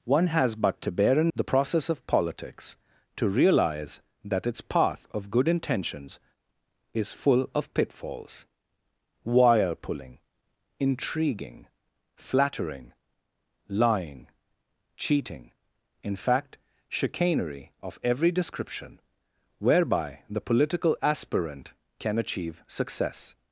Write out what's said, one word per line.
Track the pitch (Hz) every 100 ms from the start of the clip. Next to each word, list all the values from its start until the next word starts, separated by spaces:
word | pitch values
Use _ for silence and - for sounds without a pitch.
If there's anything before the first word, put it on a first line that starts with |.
One | - 143 180
has | 165 127
but | 110 101 -
to | -
bear | 90 104 139
in | 165 -
the |
process | - 135 139 165 -
of | 156 -
politics | 113 85 - 65 - - - _ _ _ -
to | 107
realize | 104 175 151 85 76 76 - _ _
that | 101 95 120
its | 117
path | - 175 120 - -
of | 107 101
good | 117 139
intentions | 175 - 113 90 73 69 - _ _ _ _ _ _ _
is | 117 104
full | - 143 127 131
of | 147 -
pitfalls: | - 127 - 78 65 50 - - _ _ _ _ _ _ _
wire | 117 120 123 113 92 82
pulling, | - 78 65 - _ _ _ _ _ _
intriguing, | 135 131 - 156 160 104 67 58 - _ _ _ _ _
flattering, | - 131 139 - 85 69 64 _ _ _ _ _ _ _ _
lying, | 101 117 104 80 67 - _ _ _ _ _ _ -
cheating; | - 147 131 73 58 _ _ _ _ _
in | 104 98
fact, | - 127 - - _ _ _
chicanery | - 127 - 175 151 85 69 - _
of | 95 -
every | 123 127 170
description, | 175 175 - 113 - 131 123 _ _ _ _ _ _
whereby | 107 165 147 90 76 69 _
the | 104
political | - 120 147 175 165 -
aspirant | 147 151 - 101 82 69 - _ _ _
can | 110 110
achieve | 110 - 82 80 -
success. | - 127 - 80 - - - _